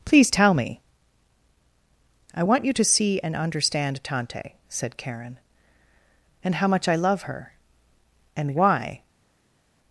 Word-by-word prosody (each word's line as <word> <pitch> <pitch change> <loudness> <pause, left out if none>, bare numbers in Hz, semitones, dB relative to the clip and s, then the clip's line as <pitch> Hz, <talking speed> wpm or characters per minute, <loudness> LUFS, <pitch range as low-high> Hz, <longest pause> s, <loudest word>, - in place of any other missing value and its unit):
"Please 280 -7 +7
tell 200 0 +5
me." 125 -8 -4 1.5
"I 170 - -3
want 245 +10 +2
you 270 - +1
to 225 -3 +1
see 200 -2 +4
and 165 -2 -5
understand 150 -3 -2
Tante," 125 -4 -8
said - - -7
Karen. 120 0 -12 1.0
"And 185 -2 -2
how 195 +4 +1
much 190 -2 0
I 170 - +3
love 185 +3 0
her; - - -12 0.8
and 145 -2 -4
why." 190 +4 +1
175 Hz, 125 wpm, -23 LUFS, 145-200 Hz, 1.5 s, Please